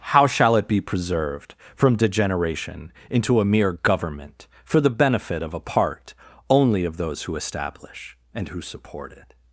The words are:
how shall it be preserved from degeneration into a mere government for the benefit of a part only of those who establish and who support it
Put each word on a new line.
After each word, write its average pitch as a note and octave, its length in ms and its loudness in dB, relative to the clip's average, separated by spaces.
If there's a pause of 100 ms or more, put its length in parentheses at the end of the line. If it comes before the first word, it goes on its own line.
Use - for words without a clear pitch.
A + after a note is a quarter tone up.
how C#3+ 260 4
shall A#2+ 280 2
it G#2+ 120 2
be G#2 140 0
preserved E2+ 720 -4 (200)
from C3 200 4
degeneration F2+ 960 -2 (180)
into A#2+ 300 2
a G#2 60 2
mere G2+ 280 2
government E2 760 -4 (180)
for D#3+ 160 2
the C#3+ 80 4
benefit A2+ 540 0
of D#2 100 -8
a E2 60 -8
part - 540 -2 (360)
only B2+ 340 4
of D#2+ 140 -4
those E2 260 -4
who E2+ 120 -6
establish - 800 -10 (160)
and G2 160 -8
who F2+ 120 -10
support - 500 -14
it - 240 -20 (180)